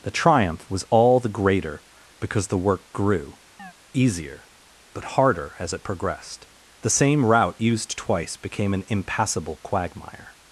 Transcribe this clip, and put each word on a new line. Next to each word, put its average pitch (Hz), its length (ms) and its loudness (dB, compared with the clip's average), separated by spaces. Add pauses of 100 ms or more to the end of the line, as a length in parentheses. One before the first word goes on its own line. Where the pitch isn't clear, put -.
The 101 80 -6
triumph 107 580 2
was 95 200 -4
all 123 300 6
the 120 100 -2
greater 95 540 0 (360)
because 98 280 -2
the 101 100 -2
work 92 340 -2
grew, 98 460 -2 (580)
easier, 85 520 -2 (460)
but - 100 -12
harder 117 540 0
as 90 160 -6
it - 100 -12
progressed. 90 640 -8 (340)
The 117 80 0
same 143 360 2
route 107 340 2
used 113 380 0
twice - 380 -4
became 98 380 -4
an 95 140 -2
impassable 95 760 -4
quagmire. - 760 -8 (140)